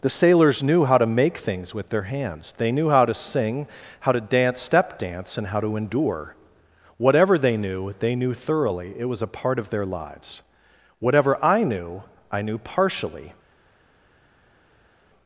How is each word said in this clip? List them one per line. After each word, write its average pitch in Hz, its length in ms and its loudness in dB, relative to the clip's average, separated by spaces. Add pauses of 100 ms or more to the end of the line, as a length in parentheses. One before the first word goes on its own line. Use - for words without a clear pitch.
The 135 80 0
sailors 165 540 4
knew 156 220 4
how 127 120 6
to 120 80 6
make 123 320 0
things 92 380 -8
with 104 140 -8
their 110 140 -2
hands; 95 540 -8
they 117 140 0
knew 151 180 0
how 135 160 8
to 113 80 -2
sing, 127 540 -4 (320)
how - 120 0
to 120 100 0
dance 127 380 0
step - 380 0
dance, 90 400 -8
and 107 100 -6
how 104 120 -2
to 107 180 -2
endure. 104 580 -4 (640)
Whatever 156 400 6
they 127 180 2
knew, 98 440 -4
they 117 160 0
knew 123 180 -2
thoroughly. 107 640 -4
It 120 80 -8
was 123 160 -6
a 110 60 -4
part 127 320 -4
of 107 100 -10
their 104 160 -2
lives. 80 560 -10 (580)
Whatever 135 440 2
I 196 200 4
knew, 95 400 -6 (280)
I 101 100 -2
knew 107 160 -4
partially. 82 760 -4 (1900)